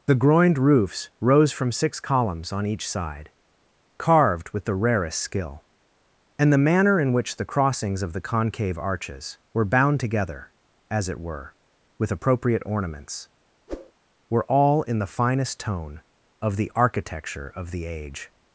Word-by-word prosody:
The 140 Hz, -, +6 dB
groined 160 Hz, +6 st, +6 dB
roofs 130 Hz, -, +3 dB
rose 140 Hz, +5 st, +6 dB
from 130 Hz, -2 st, -2 dB
six 155 Hz, +7 st, -1 dB
columns 105 Hz, -, -1 dB
on 100 Hz, +1 st, -3 dB
each 105 Hz, -4 st, -4 dB
side, 75 Hz, 0 st, -7 dB, 0.7 s
carved 145 Hz, -, +4 dB
with 105 Hz, -, -7 dB
the 110 Hz, -, -1 dB
rarest 100 Hz, -5 st, 0 dB
skill; 70 Hz, +2 st, -6 dB, 0.8 s
and 145 Hz, 0 st, +6 dB
the 140 Hz, 0 st, +5 dB
manner 190 Hz, +4 st, +5 dB
in 135 Hz, -5 st, +1 dB
which 125 Hz, -2 st, -1 dB
the -, -, -5 dB
crossings 125 Hz, -8 st, 0 dB
of 90 Hz, -5 st, -5 dB
the -, -, -6 dB
concave 110 Hz, -6 st, -2 dB
arches 85 Hz, -7 st, -7 dB, 0.2 s
were 110 Hz, -3 st, 0 dB
bound 135 Hz, +5 st, +4 dB
together, 105 Hz, -, -4 dB, 0.4 s
as 105 Hz, -3 st, -2 dB
it 95 Hz, -, -7 dB
were, 80 Hz, -5 st, -11 dB, 0.5 s
with 110 Hz, -1 st, -2 dB
appropriate 120 Hz, +1 st, +1 dB
ornaments, 95 Hz, -8 st, -6 dB, 1.0 s
were 115 Hz, 0 st, +1 dB
all 145 Hz, +3 st, +4 dB
in 115 Hz, -2 st, -3 dB
the 100 Hz, +4 st, -6 dB
finest 125 Hz, +1 st, 0 dB
tone 85 Hz, -8 st, -7 dB, 0.4 s
of 110 Hz, -2 st, -1 dB
the 110 Hz, 0 st, -3 dB
architecture 115 Hz, -, -2 dB
of 90 Hz, -2 st, -10 dB
the 90 Hz, -2 st, -7 dB
age. 75 Hz, -4 st, -11 dB
110 Hz, 150 wpm, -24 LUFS, 90-135 Hz, 1.0 s, The